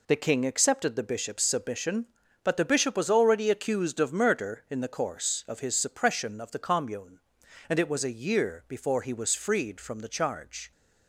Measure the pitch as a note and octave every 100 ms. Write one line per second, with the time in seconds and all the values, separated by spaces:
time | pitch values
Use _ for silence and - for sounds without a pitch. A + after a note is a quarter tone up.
0 | - D3 - C3+ C3 - - C4+ D#3 A#2
1 | G#2+ A#2+ - G#2 - B2 - B2 D#3+ G#3+
2 | A#3 _ _ _ - F3+ E3+ C#4+ C4+ G3
3 | E3+ A3 A3+ G#3+ G#3+ G#3 - G#3 E3+ C#3
4 | D3 E3+ A#3+ C#3+ G2+ A2 _ C3+ B2 -
5 | A2 E2 - - - A2+ C3 - C3 -
6 | A#3+ - A2+ G#2 A#2 - - F3 B2+ G2+
7 | F#2 F#2 _ _ _ - - E3 D#3+ C#3+
8 | C3+ A2+ D3 A3 A2 E2 _ B2 C#3+ C3
9 | C3+ A#2 A2 - - G#3+ A2+ F#2 - A2
10 | A2 - D#3 F2+ - - - _ _ _